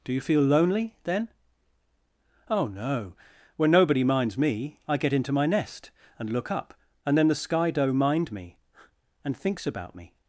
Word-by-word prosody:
"Do 125 - -5
you 130 - -1
feel 150 +2 +2
lonely, 180 +11 +3
then?" 200 +6 -2 1.2
"Oh, 215 -3 +1
no! 105 -1 -5 0.4
When 155 0 +3
nobody 165 -7 +6
minds 130 -3 +1
me, 145 0 -2
I 150 -1 +1
get 140 -1 -1
into 140 0 0
my 140 +1 +2
nest, 205 +7 -2 0.3
and 110 -2 -7
look 120 +1 -4
up. - - -5 0.3
And 145 +1 +3
then 155 0 +6
the 155 - +3
sky 165 +3 0
doe 140 -4 +1
mind 145 +4 +1
me, 90 -4 -12 0.7
and 140 -2 -4
thinks 195 -4 -4
about 90 -11 -7
me." 85 -1 -19
145 Hz, 175 wpm, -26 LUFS, 130-165 Hz, 1.2 s, nobody